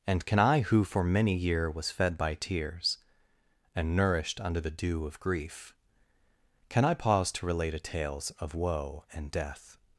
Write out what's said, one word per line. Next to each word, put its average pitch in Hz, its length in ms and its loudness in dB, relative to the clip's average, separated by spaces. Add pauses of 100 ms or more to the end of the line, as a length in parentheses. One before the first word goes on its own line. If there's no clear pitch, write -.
And 92 180 0
can 104 140 4
I 131 220 6
who 110 220 4
for 95 200 0
many 95 320 4
year 85 340 0
was 80 220 -6
fed 90 260 0
by 78 180 0
tears, 80 640 -4 (760)
and 82 200 0
nourished 92 460 2
under 87 180 -2
the 80 120 -4
dew 82 340 -2
of 73 140 -10
grief, 85 540 -6 (960)
can 120 140 2
I 165 100 2
pause 101 380 2
to - 160 -8
relate 82 260 -2
a 78 60 -6
tales 73 500 -6 (100)
of 78 140 -8
woe 76 580 -4
and 76 200 -10
death? - 480 -8 (180)